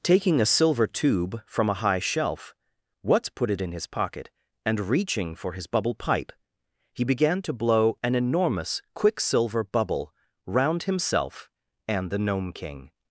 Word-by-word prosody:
Taking 180 Hz, -, +5 dB
a -, -, +4 dB
silver 145 Hz, -3 st, +5 dB
tube 100 Hz, -, 0 dB
from 110 Hz, -1 st, 0 dB
a 100 Hz, -, 0 dB
high 95 Hz, -1 st, +1 dB
shelf, -, -, -2 dB, 0.5 s
Wutz -, -, +3 dB
put 120 Hz, -3 st, -1 dB
it 100 Hz, -1 st, -2 dB
in 90 Hz, -2 st, -4 dB
his 85 Hz, -1 st, -6 dB
pocket -, -, -5 dB, 0.4 s
and 110 Hz, -1 st, +1 dB
reaching 105 Hz, -, -1 dB
for 90 Hz, +1 st, -7 dB
his 95 Hz, -4 st, -8 dB
bubble -, -, 0 dB
pipe, -, -, -2 dB, 0.6 s
he 125 Hz, -, -1 dB
began 150 Hz, +8 st, +2 dB
to -, -, -3 dB
blow 115 Hz, -1 st, +3 dB
an 120 Hz, +1 st, +1 dB
enormous 130 Hz, -, 0 dB
quicksilver 115 Hz, -, +2 dB
bubble 110 Hz, 0 st, -2 dB, 0.3 s
round 155 Hz, +7 st, +1 dB
himself 190 Hz, -2 st, -1 dB, 0.4 s
and 95 Hz, -4 st, -2 dB
the 100 Hz, -, -2 dB
Gnome 95 Hz, -3 st, -1 dB
King. 70 Hz, -6 st, -12 dB
110 Hz, 155 wpm, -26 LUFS, 95-145 Hz, 0.6 s, Taking